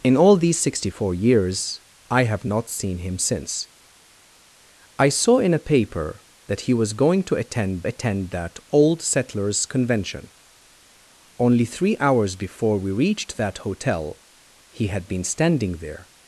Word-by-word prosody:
In 130 +1 +5
all 195 +5 +9
these 170 -2 +2
sixty 135 -9 0
four 95 0 -3
years 95 -1 +1 0.3
I 125 +1 +4
have 110 -4 -2
not 110 +3 -2
seen 95 -5 -4
him 90 +1 -7
since. - - -1 1.3
I 135 +1 +5
saw 235 - +5
in 185 -8 +3
a 160 - +3
paper 105 - -1 0.2
that 100 -1 -4
he 130 - 0
was 110 -3 +1
going 165 - +3
to - - -1
attend 95 -6 -4
attend 100 -6 -4
that 85 -2 -8
Old 150 +3 +5
Settlers' 105 -9 0
Convention. 120 - -2 1.1
Only 120 -1 +4
three 190 - -1
hours 115 -9 +2
before 105 +2 -2
we 95 0 -4
reached 165 - -1
that - - -4
hotel, 75 -2 -5 0.5
he 110 - -4
had 95 -2 -6
been 90 -2 -5
standing 110 - +1
there!" 80 - -13
115 Hz, 150 wpm, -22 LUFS, 95-140 Hz, 1.3 s, all